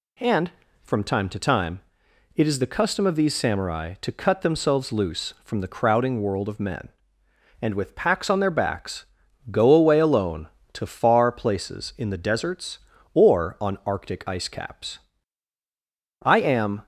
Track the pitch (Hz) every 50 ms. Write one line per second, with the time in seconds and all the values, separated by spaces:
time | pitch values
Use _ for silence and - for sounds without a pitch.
0 | _ _ _ _ 262 240 220 156 175 180 _ _ _ _ _ _ _ - - 107
1 | 101 - 135 110 98 92 - 98 - - 135 107 90 80 87 95 _ _ _ _
2 | _ _ _ _ _ _ _ - 156 156 147 127 127 - - - 220 208 - -
3 | 202 190 165 151 156 151 - - - 123 104 98 95 90 82 78 80 85 92 -
4 | - - - - - 196 190 190 - 165 160 - - 151 139 135 127 - 113 107
5 | 101 85 78 - - - - _ _ - 117 104 92 - - - - 113 107 117
6 | 127 131 127 113 101 101 98 98 101 104 104 - 101 98 87 - - - _ _
7 | _ _ _ _ _ _ _ _ _ _ _ - - 110 98 101 95 - _ -
8 | - 170 185 - - - 196 190 196 190 165 151 101 - 80 - _ - - -
9 | - _ _ _ _ _ _ _ _ 120 98 107 113 127 151 165 160 156 151 151
10 | 160 156 143 110 95 87 80 78 87 - _ _ _ _ _ - 110 - - -
11 | - 117 117 120 120 120 - - - 120 101 90 - - 92 98 - - - -
12 | 117 104 95 87 87 104 110 113 - 170 180 - - - - - _ _ _ _
13 | _ _ _ 156 214 208 120 87 82 90 - _ 104 98 98 - _ 104 98 98
14 | - - 95 - - - 92 90 - - - - - - - _ - - - -
15 | _ _ _ _ _ _ _ _ _ _ _ _ _ _ _ _ _ _ _ _
16 | _ _ _ _ - 131 170 226 - 156 131 117 107 101 101 104 -